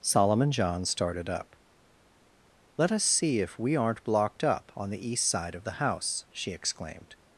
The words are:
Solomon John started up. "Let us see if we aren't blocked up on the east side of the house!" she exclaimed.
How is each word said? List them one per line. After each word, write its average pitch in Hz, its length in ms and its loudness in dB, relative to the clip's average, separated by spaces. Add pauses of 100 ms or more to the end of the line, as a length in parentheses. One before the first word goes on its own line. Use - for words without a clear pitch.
Solomon 107 480 4
John 90 340 0
started 87 440 -2
up. - 260 -8 (1200)
"Let 175 160 4
us 214 120 0
see 143 360 2
if 92 200 -4
we 131 160 0
aren't 113 280 0
blocked 107 400 2
up 139 320 0
on 98 140 -6
the 107 180 -6
east 120 220 0
side 85 280 -2
of 87 100 -12
the 98 80 -4
house!" - 580 -2
she - 220 -8
exclaimed. - 640 -10 (200)